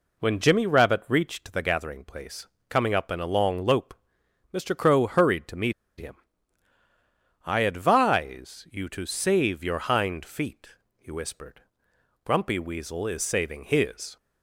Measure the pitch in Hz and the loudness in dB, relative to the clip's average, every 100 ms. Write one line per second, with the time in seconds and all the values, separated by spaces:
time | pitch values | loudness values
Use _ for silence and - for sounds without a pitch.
0 | _ _ 110 104 147 196 214 143 113 107 | _ _ -2 2 4 4 4 6 6 2
1 | - 135 170 - - 90 85 82 78 67 | 0 0 0 -10 -8 -4 -2 -2 -2 -12
2 | 67 76 65 - - _ _ 131 117 98 | -14 -14 -14 -16 -18 _ _ 0 2 0
3 | - 85 85 101 98 90 95 135 - - | 0 -6 0 2 2 2 2 0 0 -20
4 | _ _ _ _ _ 185 - 175 160 139 | _ _ _ _ _ -10 -6 2 4 4
5 | 117 - 165 87 - 87 117 - _ - | 4 4 4 2 -4 -4 -4 -4 _ -16
6 | 80 - _ _ _ _ _ _ _ _ | -16 -16 _ _ _ _ _ _ _ _
7 | _ _ _ _ - 107 107 90 107 247 | _ _ _ _ -4 0 0 0 2 4
8 | 240 110 69 64 64 - - 98 92 - | 4 0 -2 -14 -16 -20 -14 -8 -8 -6
9 | 90 - 185 196 120 82 87 85 - 123 | -8 -2 2 2 2 0 -4 -4 0 0
10 | 98 82 - - 143 - - _ _ _ | 0 -4 -10 -8 -8 -8 -20 _ _ _
11 | - 98 78 - 73 _ _ _ _ _ | -10 -8 -8 -12 -20 _ _ _ _ _
12 | _ _ - 151 190 98 82 82 76 82 | _ _ -2 -2 0 -4 -4 -8 -6 -6
13 | 107 82 - 104 80 73 69 147 113 - | -6 -4 -2 0 -2 -6 -2 0 0 -4
14 | - - _ _ | -16 -16 _ _